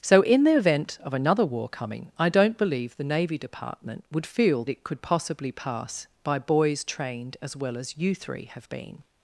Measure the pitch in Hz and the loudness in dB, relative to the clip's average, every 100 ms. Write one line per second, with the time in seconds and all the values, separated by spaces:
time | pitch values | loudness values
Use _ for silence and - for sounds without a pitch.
0 | - 196 196 262 302 302 180 147 - - | 8 6 8 6 6 6 4 2 -2 -10
1 | 151 131 143 208 180 120 110 - 110 110 | -4 0 2 2 0 -2 -6 -8 -8 -10
2 | - - 170 196 208 226 202 131 120 - | -12 -2 2 4 4 2 -2 -2 -6 -6
3 | 143 156 175 151 - - - - - 113 | -2 -2 -2 -4 -8 -10 -10 -10 -12 -14
4 | _ 156 - - 220 131 117 - - 143 | _ -6 -4 2 2 2 -2 -8 -8 -10
5 | - 170 - 156 135 - 139 117 - - | 0 -2 0 -6 -8 -6 -6 -6 -8 -12
6 | - _ - 143 123 156 151 143 - - | -16 _ -2 -2 2 4 4 0 -8 -6
7 | 135 120 127 - - 139 135 131 131 147 | -6 -6 -10 -10 -12 -6 -6 -6 -10 -2
8 | 185 185 - 127 - - - 127 - - | -2 -2 -6 -10 -10 -16 -12 -12 -12 -16
9 | _ _ | _ _